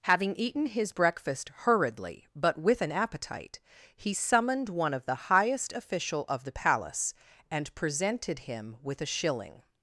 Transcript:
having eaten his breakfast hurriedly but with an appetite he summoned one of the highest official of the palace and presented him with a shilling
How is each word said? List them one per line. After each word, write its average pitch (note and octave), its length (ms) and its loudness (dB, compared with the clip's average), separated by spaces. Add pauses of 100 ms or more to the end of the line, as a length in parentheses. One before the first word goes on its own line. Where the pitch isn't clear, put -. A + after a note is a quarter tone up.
having F#3+ 300 2
eaten E3 300 -2
his A3 280 -2
breakfast - 580 0
hurriedly A2+ 840 0
but E3 220 2
with G3+ 240 2
an D#3+ 100 0
appetite - 680 -6 (380)
he G3+ 160 -4
summoned B3 560 2
one E3 240 0
of C3 120 -4
the C3 100 0 (120)
highest A3 460 4
official - 560 -4
of C3 160 -2
the C3+ 80 -8
palace A2 600 0 (380)
and D3+ 240 -4
presented E3+ 640 -2
him A2+ 400 -10
with C#3 200 -6
a D#3 40 -2
shilling A#2+ 580 -4 (200)